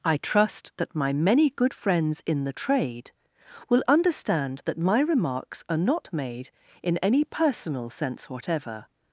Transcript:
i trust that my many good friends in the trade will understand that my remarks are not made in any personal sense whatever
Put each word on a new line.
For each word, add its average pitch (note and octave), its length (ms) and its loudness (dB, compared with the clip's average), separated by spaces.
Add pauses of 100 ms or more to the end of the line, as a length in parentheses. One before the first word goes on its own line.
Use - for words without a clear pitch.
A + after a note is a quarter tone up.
i D#3+ 140 2
trust - 600 0
that - 180 -4
my C#3 180 0
many A3+ 380 4
good B3 240 0
friends D#3+ 500 0
in D3 180 0
the C#3 100 -4
trade C3+ 580 -2 (580)
will B3 180 4
understand G3+ 800 2
that - 120 -2
my F#3+ 220 2
remarks A3+ 720 -2
are D#3+ 80 0
not A3+ 340 0
made B2+ 380 -6 (320)
in F3 160 0
any B3 260 2
personal D3 680 -2
sense - 400 -6
whatever B2 580 -6 (260)